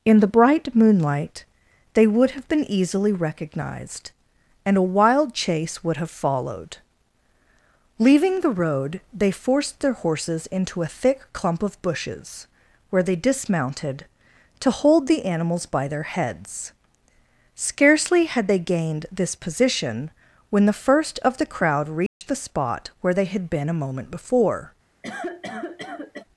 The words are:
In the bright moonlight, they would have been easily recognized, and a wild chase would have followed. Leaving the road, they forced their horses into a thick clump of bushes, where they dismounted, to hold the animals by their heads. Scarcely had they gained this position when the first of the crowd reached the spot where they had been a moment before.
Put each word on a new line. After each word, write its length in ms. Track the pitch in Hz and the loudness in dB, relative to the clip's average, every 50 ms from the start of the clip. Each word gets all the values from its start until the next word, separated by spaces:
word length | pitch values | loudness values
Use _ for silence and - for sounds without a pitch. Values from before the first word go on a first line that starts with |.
| _ | _
In 160 | 226 220 214 | 6 6 6
the 80 | 208 | 6
bright 440 | 196 208 226 233 262 294 330 - 269 - | 6 6 6 6 6 6 2 0 0 2
moonlight, 680 | 226 220 220 214 180 156 147 143 147 151 - _ - - _ _ _ _ _ _ _ _ _ _ | 4 6 6 6 4 2 0 -2 -4 -6 -8 _ -20 -20 _ _ _ _ _ _ _ _ _ _
they 120 | 220 220 | 4 4
would 240 | 214 208 233 262 262 | 6 6 4 2 2
have 160 | - 277 - | 0 -6 -6
been 180 | _ 320 302 285 - | _ -2 -2 -2 -2
easily 400 | 208 190 185 170 - 196 202 214 | -2 -2 -2 -2 -2 -2 0 0
recognized, 1000 | 202 180 170 156 156 - 160 151 - 151 139 135 135 123 - - - - _ - _ _ _ _ _ _ _ _ _ _ _ | 0 -2 -4 -6 -6 -8 -14 -10 -8 -8 -8 -8 -10 -12 -14 -14 -16 -16 _ -18 _ _ _ _ _ _ _ _ _ _ _
and 120 | 196 202 | 0 2
a 160 | 190 185 185 | 2 2 2
wild 420 | 185 202 208 226 254 285 311 247 - | 2 4 4 6 4 4 0 -2 -4
chase 480 | - - - 170 156 165 160 - - | -6 -4 -2 -2 -2 -4 -6 -8 -6
would 140 | - 165 170 | -4 -4 -4
have 140 | 139 170 - | -4 -6 -8
followed. 640 | - - - 143 139 131 131 139 107 87 82 - - - _ _ _ _ _ _ _ _ _ _ _ _ _ _ _ _ _ _ _ _ _ _ _ - | -8 -4 -2 -2 -2 -2 -4 -6 -10 -12 -14 -16 -20 -20 _ _ _ _ _ _ _ _ _ _ _ _ _ _ _ _ _ _ _ _ _ _ _ 2
Leaving 400 | 220 262 285 294 320 381 370 381 | 6 6 6 6 4 2 0 0
the 120 | 349 311 | 0 -2
road, 500 | 220 175 175 160 147 135 135 147 165 190 _ _ | 0 0 -2 0 0 -2 -4 -6 -8 -12 _ _
they 200 | - 175 208 196 | -4 0 0 0
forced 480 | 185 - - 254 254 294 277 - - _ | 0 -2 -2 0 0 0 0 -4 -8 _
their 140 | - 277 233 | -2 -2 -2
horses 520 | - - 170 156 147 - - 165 160 - - | 0 -2 -2 -2 -2 -4 -6 -6 -6 -6 -6
into 300 | - 185 185 - - 180 | -4 -4 -4 -4 -4 -6
a 120 | 170 151 - | -6 -6 -6
thick 380 | - - 254 277 269 - _ | 0 0 0 0 0 -8 _
clump 300 | - - - 175 165 165 | -12 -4 -2 -2 -2 -2
of 200 | 214 196 - _ | -4 -6 -6 _
bushes, 640 | - 180 156 - - - - - - - - - - _ _ _ _ _ _ _ _ _ | -6 -4 -4 -4 -8 -10 -12 -12 -16 -18 -18 -18 -20 _ _ _ _ _ _ _ _ _
where 120 | - 185 | 0 0
they 140 | 180 190 185 | 0 0 -2
dismounted, 880 | 165 - 254 269 - - - 190 160 127 131 147 - - 147 131 143 - _ _ _ _ _ _ _ _ _ _ _ | 0 0 0 0 0 -2 -2 -2 -2 -2 -4 -6 -8 -8 -8 -8 -8 -14 _ _ _ _ _ _ _ _ _ _ _
to 100 | - 269 | 0 0
hold 380 | - - - 294 311 339 277 254 | 0 4 4 6 6 6 4 2
the 160 | 320 - - | 0 0 0
animals 420 | 190 170 160 170 165 170 175 - | -4 -4 -2 -2 -2 -2 -4 -6
by 220 | _ - 139 135 143 | _ -4 -4 -4 -4
their 140 | 151 147 | -6 -8
heads. 680 | 156 - - 185 151 120 90 78 98 - - - - - _ _ _ _ _ _ _ _ _ _ _ _ _ _ _ _ _ | -8 -6 -4 -4 -4 -4 -6 -10 -16 -16 -14 -14 -14 -16 _ _ _ _ _ _ _ _ _ _ _ _ _ _ _ _ _
Scarcely 680 | - - - - - 285 285 302 302 - - 349 349 339 | -8 -8 -8 2 4 6 6 6 4 2 2 2 2 2
had 200 | 320 - 254 208 | 2 0 -2 2
they 140 | 185 202 185 | 2 0 0
gained 480 | 165 - 180 165 160 160 156 151 156 - | 2 0 -2 -2 0 -2 -4 -6 -8 -8
this 220 | 190 - 185 - - | -4 -4 -4 -4 -4
position 800 | _ - 180 156 - 247 262 - - - 127 107 113 143 156 _ _ _ _ _ _ _ _ | _ -10 -10 0 0 0 0 2 -2 -4 -6 -6 -6 -8 -10 _ _ _ _ _ _ _ _
when 160 | - 202 202 | 2 4 4
the 60 | 208 202 | 4 2
first 460 | - - - 269 311 311 - - - - | 0 2 2 4 4 2 -2 -10 -2 -2
of 140 | 254 254 - | -2 0 0
the 60 | 311 | -6
crowd 440 | - - - 190 160 143 143 151 156 | -6 -2 -2 0 0 0 0 -4 -4
reached 380 | 156 156 180 214 _ _ - | -4 -4 -4 -4 _ _ -8
the 80 | - 277 | -8 -8
spot 560 | - - - _ 165 139 120 107 - _ - _ _ | -8 -8 -8 _ -4 -4 -4 -6 -8 _ -18 _ _
where 140 | - 180 180 | -2 0 0
they 100 | 196 196 | 0 -2
had 240 | 180 190 214 180 165 | -2 -4 -6 -6 -4
been 200 | 170 147 143 160 | -6 -4 -4 -4
a 140 | 170 160 139 | -4 -4 -4
moment 280 | 135 131 131 131 123 | -6 -8 -10 -10 -12
before. 640 | - - - - 254 247 220 170 107 80 - - _ _ _ _ _ _ - - - - - 349 349 - - 233 233 233 - - - - - 762 - - 285 - _ - - _ _ | -14 -14 -4 0 2 2 2 2 0 -4 -8 -16 _ _ _ _ _ _ -16 -14 -12 -10 -10 -10 -12 -12 -14 -12 -12 -10 -12 -12 -14 -16 -14 -14 -14 -14 -16 -16 _ -20 -20 _ _